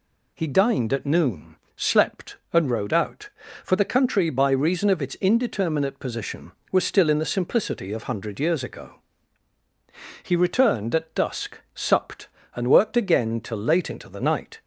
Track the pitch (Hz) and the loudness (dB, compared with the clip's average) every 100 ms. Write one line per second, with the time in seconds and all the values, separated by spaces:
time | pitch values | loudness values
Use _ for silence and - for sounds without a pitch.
0 | _ _ _ _ 160 139 226 175 110 135 | _ _ _ _ 0 2 4 2 0 0
1 | 143 165 147 85 78 82 _ - - 220 | 2 2 2 -2 -12 -20 _ -8 0 2
2 | 131 - - - _ 170 147 117 101 165 | 0 -4 -18 -20 _ 0 2 -2 0 0
3 | 143 - - _ - - - 185 202 262 | 0 -6 -20 _ -20 -18 -2 0 2 2
4 | 269 208 165 127 139 135 151 180 208 170 | 4 2 0 2 2 4 2 2 2 0
5 | 143 - 190 226 240 - 180 151 139 139 | -2 0 2 2 0 -2 0 0 -2 -4
6 | 131 113 - - 71 _ _ 185 - 208 | -6 -6 -6 -10 -12 _ _ -2 2 2
7 | 156 151 151 196 180 240 - 113 98 110 | 4 2 0 -2 0 -2 -2 -6 -4 -6
8 | - 107 104 98 160 165 117 - 67 - | -4 -4 -4 -4 -2 -2 -4 -10 -16 -18
9 | _ _ _ _ _ _ _ _ _ - | _ _ _ _ _ _ _ _ _ -20
10 | - - - 175 175 - 247 120 110 160 | -20 -18 -2 2 2 2 2 2 0 -2
11 | - - 170 - - - _ - - - | -2 -4 -2 -4 -12 -14 _ -12 0 0
12 | - - - _ _ - 123 156 214 240 | 0 -20 -20 _ _ -6 4 4 4 -2
13 | 190 151 113 113 - 104 117 180 - - | 2 0 2 -4 -4 -4 0 0 -2 -10
14 | 101 98 135 139 69 - | -10 -4 -2 -2 -6 -20